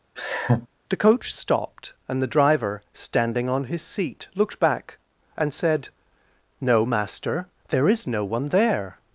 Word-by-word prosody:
The 190 - +1
coach 220 +5 +4
stopped, - - -3
and 130 0 -2
the 130 - -2
driver, 140 -9 +3
standing 120 +1 0
on 135 +1 0
his 170 +5 -3
seat, 195 -6 -2
looked 210 +1 0
back, - - 0 0.4
and 150 -3 0
said: 155 -5 +1 0.7
"No, 115 -3 +4
master, 120 - -2 0.2
there 135 +4 +3
is 220 +1 +3
no 110 -5 -1
one 115 +8 -3
there." 190 - +2
135 Hz, 140 wpm, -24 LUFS, 115-170 Hz, 0.7 s, coach